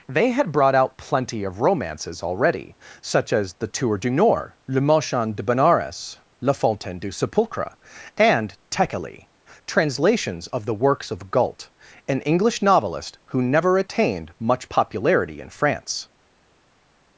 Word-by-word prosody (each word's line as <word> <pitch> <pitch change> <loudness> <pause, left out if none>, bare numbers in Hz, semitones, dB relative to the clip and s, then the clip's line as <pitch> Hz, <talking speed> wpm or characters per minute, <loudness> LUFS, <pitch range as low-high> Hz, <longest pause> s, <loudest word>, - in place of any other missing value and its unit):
They 235 - +2
had 280 - 0
brought 135 -2 +4
out 130 -1 +3
plenty 115 -5 -3
of 95 -2 -7
romances - - -1
already, - - -1 0.3
such - - 0
as 95 -4 0
the 110 +4 -6
Tour 110 -6 -2
du 125 - -2
Nord, 190 - +2
Le 130 0 0
Marchand 130 -7 +2
de - - -7
Benares, - - +2 0.2
La 140 +3 +2
Fontaine 105 -8 -2
du 100 +2 -8
Sepulcre, 220 +2 -2 0.4
and 115 - +3
Tekeli, - - -3 0.4
translations 145 - +1
of 105 - -5
the 115 -3 -3
works 140 +2 +1
of 95 +1 -10
Galt, - - -1 0.4
an 135 -2 -1
English 205 +10 +2
novelist 195 -1 +2
who 130 - 0
never 160 +9 +3
attained 190 - -1
much 125 +3 -1
popularity - - +1
in - - -15
France. - - -2
130 Hz, 140 wpm, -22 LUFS, 110-170 Hz, 0.4 s, brought